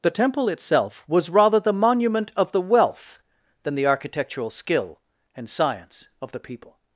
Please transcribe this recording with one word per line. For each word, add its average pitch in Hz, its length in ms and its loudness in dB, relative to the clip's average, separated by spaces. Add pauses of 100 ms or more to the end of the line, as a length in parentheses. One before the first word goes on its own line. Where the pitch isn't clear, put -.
The 170 80 2
Temple 254 380 0
itself 139 580 -2
was 165 220 0
rather 208 300 4
the 208 140 0
monument 220 640 0
of - 160 0
the 190 100 0
wealth 185 580 0 (440)
than 143 120 -6
the 139 100 0
architectural 139 640 -2
skill 107 500 -2 (360)
and 120 140 -8
science 123 600 -2 (120)
of 127 100 -12
the 123 80 -10
people. - 380 -16 (180)